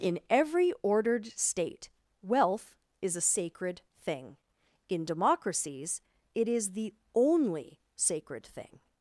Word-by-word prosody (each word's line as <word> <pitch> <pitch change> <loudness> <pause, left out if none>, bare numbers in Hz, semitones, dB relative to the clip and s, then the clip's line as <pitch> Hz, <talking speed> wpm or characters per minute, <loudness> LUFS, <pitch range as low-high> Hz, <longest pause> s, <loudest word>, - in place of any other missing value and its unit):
In 180 -2 0
every 335 +8 +4
ordered 220 +2 +2
State, - - -1 0.3
wealth 205 -1 +2 0.3
is 180 -2 -1
a - - -5
sacred 180 +2 +1 0.2
thing: 140 -4 -7 0.5
in 175 -3 -2
democracies 170 - 0 0.3
it 230 0 +1
is 230 -5 0
the 215 -1 -6 0.2
only 250 - +3 0.2
sacred - - 0
thing. - - -16
200 Hz, 115 wpm, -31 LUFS, 175-235 Hz, 0.5 s, every